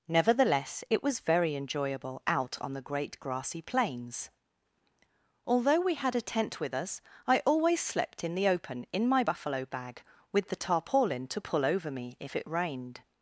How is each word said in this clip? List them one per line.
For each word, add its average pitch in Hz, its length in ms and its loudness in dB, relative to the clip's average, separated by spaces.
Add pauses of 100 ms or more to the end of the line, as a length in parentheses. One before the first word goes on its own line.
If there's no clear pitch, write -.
Nevertheless 165 800 2
it - 140 0
was 190 160 0
very 160 360 2
enjoyable 139 680 -4
out 131 340 -2
on 139 140 -6
the 135 80 -6
great 143 380 -4
grassy 135 420 -6
plains. 127 680 -4 (1160)
Although 247 360 4
we 359 140 2
had 262 200 0
a 240 60 2
tent - 380 -2
with 135 140 -2
us, 143 280 -4 (260)
I 254 140 4
always 320 400 4
slept - 420 -4
in 170 120 -2
the 196 120 2
open 147 460 0
in 214 140 2
my 262 160 4
buffalo 147 440 0
bag, 127 380 -8 (300)
with 196 160 2
the 185 80 -2
tarpaulin 170 720 2
to - 120 -4
pull 151 240 2
over 160 260 2
me 123 300 -8
if 139 160 -8
it - 100 -4
rained. 143 560 -6 (200)